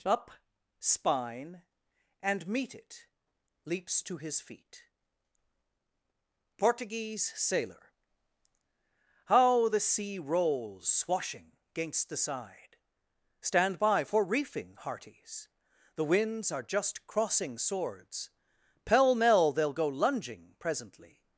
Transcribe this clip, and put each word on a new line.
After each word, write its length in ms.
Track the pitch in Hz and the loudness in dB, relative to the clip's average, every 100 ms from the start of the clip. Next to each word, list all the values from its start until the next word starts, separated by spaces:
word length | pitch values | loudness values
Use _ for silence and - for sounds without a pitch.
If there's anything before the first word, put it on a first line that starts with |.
Up, 260 | 185 233 - - _ _ _ _ | 0 0 -2 -20 _ _ _ _
spine, 840 | - - - 139 120 120 151 180 _ _ _ _ _ _ | -4 0 0 0 -2 -10 -12 -16 _ _ _ _ _ _
and 260 | 196 196 165 | -4 -4 -2
meet 260 | 240 247 | -4 -4
it! 340 | - _ - - _ _ _ _ _ | -12 _ -20 -20 _ _ _ _ _
(Leaps 360 | - 185 175 - | -8 -8 -4 -8
to 140 | - 165 | -6 -10
his 220 | 156 143 | -6 -8
feet.) 480 | - - _ - _ _ _ _ _ _ _ _ _ _ _ _ _ _ _ _ _ _ | -10 -20 _ -20 _ _ _ _ _ _ _ _ _ _ _ _ _ _ _ _ _ _
PORTUGUESE 760 | 214 240 220 226 220 214 - | 2 2 -6 -8 -8 -6 -8
SAILOR. 560 | - - 185 107 87 _ _ _ _ _ _ _ _ _ _ _ _ _ _ | -6 -2 -2 -4 -12 _ _ _ _ _ _ _ _ _ _ _ _ _ _
How 420 | - 220 254 247 226 | 4 6 6 4 4
the 140 | 208 | 0
sea 360 | - - 202 196 | 0 -2 -4 -8
rolls 720 | 139 170 170 135 110 95 - | -2 0 2 0 -4 -8 -4
swashing 680 | - - 185 - 113 82 _ _ | -4 -2 -2 -4 -12 -18 _ _
'gainst 360 | - 160 - - | -8 -4 -6 -6
the 80 | 147 | -6
side! 600 | - 135 104 95 - _ _ _ _ _ _ _ | -4 -6 -10 -18 -20 _ _ _ _ _ _ _
Stand 360 | - 180 190 175 | 0 2 2 2
by 280 | 214 190 | 2 2
for 180 | 139 214 | 2 2
reefing, 520 | 180 247 277 147 90 | 2 0 -2 -8 -10
hearties! 760 | 95 147 117 - - - - - _ _ _ _ - | -10 -8 -8 -12 -20 -16 -16 -16 _ _ _ _ -4
the 80 | |
winds 440 | 151 190 220 220 214 | 2 4 2 -4 -4
are 140 | 147 | -6
just 420 | 120 196 - - - | -2 -2 -2 -8 -4
crossing 520 | 214 220 - 160 117 | -2 0 -2 -4 -6
swords, 720 | - 196 147 95 92 - - _ _ _ _ _ | -4 -4 -4 -8 -14 -14 -14 _ _ _ _ _
pell 300 | - 233 262 | 4 6 6
mell 360 | 240 233 208 156 | 6 6 6 6
they'll 220 | 139 151 | 4 0
go 160 | 139 151 | 2 -2
lunging 680 | 135 226 262 123 98 85 _ | 2 0 0 -6 -14 -16 _
presently. 640 | 170 151 110 - 170 _ _ | -6 -6 -8 -20 -20 _ _